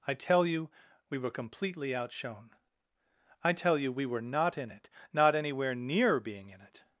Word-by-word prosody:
I 140 - +1
tell 180 +6 +4
you, 160 -2 -2 0.4
we 140 - -4
were 125 -2 -4
completely 140 - -5
outshone. 115 -3 -7 0.9
I 170 +1 +5
tell 175 -2 +3
you, 135 -2 -1
we 135 +2 -3
were 120 -3 -3
not 150 +9 0
in 130 -6 -7
it, 105 - -21 0.2
not 150 -1 +7
anywhere 135 -4 -1
near 165 - +3
being 100 -3 -11
in 95 0 -21
it! 100 - -23
135 Hz, 180 wpm, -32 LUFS, 120-160 Hz, 0.9 s, not